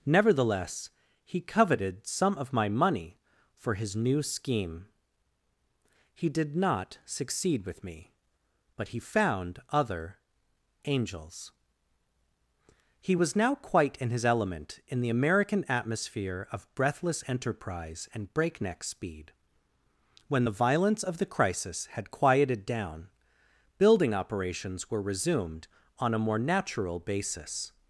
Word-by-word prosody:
Nevertheless, 140 - +4 0.3
he 180 - -5
coveted 110 - +2
some 195 +1 +2
of 135 -2 -7
my 110 -4 +2
money 90 -6 +1 0.4
for - - -3
his 105 -1 -5
new 130 +7 +2
scheme. 105 - -3 1.3
He 170 - -1
did 155 -1 -2
not 180 - 0
succeed - - -1
with - - -10
me, 85 -2 -14 0.6
but - - -7
he 120 - -6
found 110 - 0
other 95 - -1 0.7
"angels." 95 - -4 1.5
He 185 -2 +2
was 175 +1 +2
now 240 +6 +4
quite 175 - +2
in 125 -3 -3
his 120 0 -1
element 100 -10 0
in 125 - -2
the 120 - 0
American 190 - +3
atmosphere 110 -6 -3
of 95 - -10
breathless 150 +4 0
enterprise 95 -10 -6
and 105 -5 -9
breakneck 155 - -2
speed. 75 -3 -9 1.0
When 125 -4 +3
the 115 - +2
violence 165 - +3
of 185 -3 -4
the 195 - 0
crisis 95 - 0
had - - -9
quieted 130 -6 +4
down 95 -7 -5 0.7
building 205 - +7
operations 95 -1 -4
were 110 -2 -2
resumed 95 - -2 0.3
on 120 -2 +1
a 110 - +1
more 110 0 +1
natural 135 - -1
basis. 100 +3 -4
115 Hz, 125 wpm, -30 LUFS, 95-155 Hz, 1.5 s, building